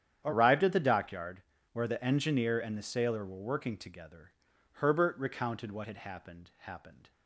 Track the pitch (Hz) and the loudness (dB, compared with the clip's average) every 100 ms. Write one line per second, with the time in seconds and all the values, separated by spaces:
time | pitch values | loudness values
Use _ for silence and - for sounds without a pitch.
0 | _ _ 98 104 120 147 190 180 131 107 | _ _ -2 6 8 8 4 4 4 2
1 | - 95 85 92 _ _ _ 120 117 117 | 2 -10 -10 -12 _ _ _ -4 -2 -2
2 | 123 139 156 139 117 117 113 107 101 123 | 2 2 2 0 2 0 -2 -6 -4 0
3 | 120 110 95 95 104 143 127 104 - 87 | 0 -2 -6 -8 -6 -4 -4 -8 -12 -16
4 | 80 82 78 _ _ _ _ - 143 151 | -18 -20 -20 _ _ _ _ 0 2 4
5 | 175 123 131 - 120 117 110 101 107 98 | 2 0 -6 -4 -4 -4 -8 -8 -10 -12
6 | 98 90 - 87 87 _ - 90 85 67 | -12 -12 -14 -18 -20 _ -14 -14 -16 -20
7 | 53 _ | -20 _